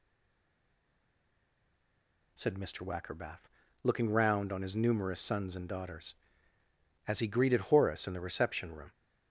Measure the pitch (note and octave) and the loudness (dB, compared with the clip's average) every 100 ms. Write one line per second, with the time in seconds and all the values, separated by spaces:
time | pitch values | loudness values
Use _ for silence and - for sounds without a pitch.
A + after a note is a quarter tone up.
0 | _ _ _ _ _ _ _ _ _ _ | _ _ _ _ _ _ _ _ _ _
1 | _ _ _ _ _ _ _ _ _ _ | _ _ _ _ _ _ _ _ _ _
2 | _ _ _ - A#2 F#2+ F#2+ - F#2 F2 | _ _ _ -6 -6 -4 -8 -8 -8 -8
3 | - E2 D#2+ D#2+ - _ _ _ B2 - | -8 -12 -12 -14 -20 _ _ _ -2 0
4 | A2+ A2 A2 G#2 G2+ F#2+ F#2+ G#2 A#2 A2 | 2 4 4 4 0 -4 -4 0 2 2
5 | F#2+ F2+ - G#2 F#2+ F2+ F2+ F#2+ F#2 D#2+ | 0 -2 -2 -2 -2 -6 -6 -6 -6 -8
6 | - - _ _ _ _ _ _ _ _ | -10 -10 _ _ _ _ _ _ _ _
7 | - G#2+ A2 G#2+ C3 A#2+ G2 D3+ G#2+ D2+ | -4 -2 0 2 4 4 6 6 6 0
8 | - F2+ F2+ - B2 - F2 D#2+ D2 _ | -4 -4 -4 0 2 0 -8 -12 -16 _
9 | _ _ _ | _ _ _